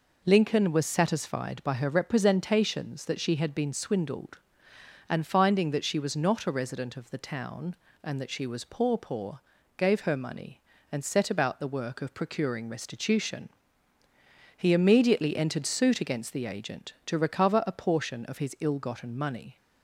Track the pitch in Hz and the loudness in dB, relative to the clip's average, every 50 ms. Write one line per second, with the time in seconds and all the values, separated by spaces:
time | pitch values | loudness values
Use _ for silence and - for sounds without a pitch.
0 | _ _ _ _ _ 180 190 214 220 - - 220 202 180 151 160 151 - - - | _ _ _ _ _ 6 6 6 6 6 4 2 2 4 2 2 0 2 2 2
1 | 170 - 165 147 - - - 123 123 131 131 - _ 143 135 120 147 143 139 180 | 2 2 2 -4 -4 -6 -6 -6 -6 -6 -8 -6 _ -4 -2 -2 -2 0 2 0
2 | 175 _ - 226 196 202 190 190 - - 220 214 214 - - 147 120 113 120 143 | 0 _ 0 4 4 6 4 4 2 2 2 2 2 0 -2 -6 -8 -10 -12 -10
3 | - - - - - - 170 143 165 156 139 156 147 143 135 - - - 208 190 | -6 -6 -6 -4 0 0 0 0 0 -2 -2 -4 -4 -4 -4 -8 -4 -2 0 0
4 | 165 139 127 - - - - _ _ _ _ _ _ - - - - - - - | 0 -2 -6 -10 -10 -14 -18 _ _ _ _ _ _ -20 -20 -20 -20 -20 -20 -20
5 | - _ 165 160 151 - - 190 190 196 202 196 175 151 139 147 - - - 156 | -4 _ -2 -2 -2 2 4 4 6 6 4 2 2 0 0 -2 -2 -2 -2 -2
6 | 143 143 - 151 151 185 226 - - - 139 131 127 123 135 127 127 123 - 131 | -2 -2 -2 0 2 0 0 0 -2 -4 -2 -2 -4 -4 -6 -8 -8 -8 -8 -12
7 | 117 - - 127 - - 160 135 120 123 - - 147 180 175 _ _ _ _ _ | -12 -12 -12 -12 -10 -10 -8 -8 -8 -10 -10 -8 -8 -8 -8 _ _ _ _ _
8 | - 156 143 135 131 - - - 135 123 117 120 - _ - - 240 247 233 - | -8 -6 -6 -6 -6 -8 -6 -6 -6 -6 -6 -8 -10 _ -2 0 2 2 2 -2
9 | - - 131 110 101 101 147 - _ _ _ _ _ _ _ - 185 190 208 208 | -4 -6 -6 -6 -6 -8 -10 -12 _ _ _ _ _ _ _ 0 2 2 2 2
10 | - 175 147 131 127 120 - - - - 135 _ _ _ _ _ _ _ - 143 | 2 -2 -2 -2 -4 -10 -10 -12 -14 -16 -18 _ _ _ _ _ _ _ -8 -6
11 | 139 - - 202 196 - 220 170 139 127 - _ 151 135 135 135 120 120 123 - | -6 2 2 2 2 2 0 2 2 0 0 _ -6 -6 -4 -4 -6 -6 -6 -8
12 | 143 131 _ - 165 - - - 156 131 120 113 117 113 113 110 - - - - | -10 -10 _ -8 -8 -6 -2 -2 -2 -2 -2 -4 -6 -8 -10 -10 -10 -12 -10 -6
13 | - - 220 220 - - - 123 - - _ _ _ _ _ _ _ _ _ _ | 0 2 2 2 2 -4 -8 -10 -12 -16 _ _ _ _ _ _ _ _ _ _
14 | _ _ _ _ _ _ _ _ - - _ _ - 180 170 175 180 196 214 247 | _ _ _ _ _ _ _ _ -20 -20 _ _ 4 4 6 6 8 8 8 8
15 | 247 240 214 - 160 147 - - 156 156 - 156 143 - - - 254 254 233 - | 8 6 4 4 2 -2 0 0 -2 0 0 -2 -4 -4 0 2 4 4 4 2
16 | - - 131 117 113 - - 131 120 110 95 101 110 - 104 73 - - - _ | 0 -4 -4 -6 -6 -8 -8 -6 -6 -6 -8 -10 -10 -10 -12 -12 -14 -16 -18 _
17 | _ - 170 160 160 151 - - 190 196 202 220 - - - - - 190 165 156 | _ -4 0 0 0 0 2 4 4 6 6 4 2 0 -8 -4 0 2 2 2
18 | - - 131 117 117 - 135 - 147 131 - _ 165 151 143 139 - 123 117 - | 0 -4 -8 -8 -8 -10 -6 -6 -6 -6 -6 _ -2 -2 -2 -2 -4 -6 -8 -8
19 | - 120 117 131 147 143 127 110 - 139 - _ _ _ _ _ | -8 -8 -6 -4 -4 -4 -4 -6 -12 -16 -20 _ _ _ _ _